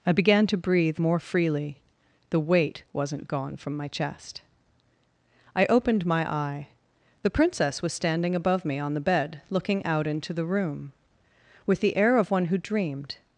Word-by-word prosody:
I 180 Hz, -, +5 dB
began 205 Hz, +3 st, +6 dB
to 210 Hz, -, 0 dB
breathe 175 Hz, -3 st, +1 dB
more 170 Hz, +1 st, +2 dB
freely; 150 Hz, -5 st, -1 dB, 0.5 s
the 165 Hz, -, +2 dB
weight 165 Hz, -1 st, +2 dB
wasn't 145 Hz, 0 st, -4 dB
gone 140 Hz, -2 st, -5 dB
from 145 Hz, 0 st, -7 dB
my 145 Hz, 0 st, -6 dB
chest; 140 Hz, -, -7 dB, 1.1 s
I 190 Hz, +1 st, +5 dB
opened 235 Hz, -5 st, +3 dB
my 165 Hz, -1 st, +1 dB
eye. 145 Hz, -1 st, -4 dB, 0.5 s
The 205 Hz, -, +2 dB
princess 195 Hz, -, +1 dB
was 170 Hz, -, -2 dB
standing 175 Hz, +1 st, 0 dB
above 185 Hz, +1 st, +1 dB
me 140 Hz, -2 st, -2 dB
on 145 Hz, +1 st, -3 dB
the 150 Hz, -, -2 dB
bed, 160 Hz, -3 st, 0 dB
looking 195 Hz, +1 st, -1 dB
out 155 Hz, -2 st, 0 dB
into 155 Hz, +3 st, -4 dB
the 165 Hz, -1 st, -3 dB
room, 165 Hz, -7 st, -3 dB, 0.7 s
with 195 Hz, -2 st, +2 dB
the 200 Hz, -2 st, +1 dB
air 230 Hz, +6 st, +5 dB
of 210 Hz, -5 st, +2 dB
one 185 Hz, -2 st, +2 dB
who 190 Hz, +3 st, +1 dB
dreamed. 165 Hz, -8 st, -4 dB
170 Hz, 170 wpm, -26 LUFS, 150-190 Hz, 1.1 s, began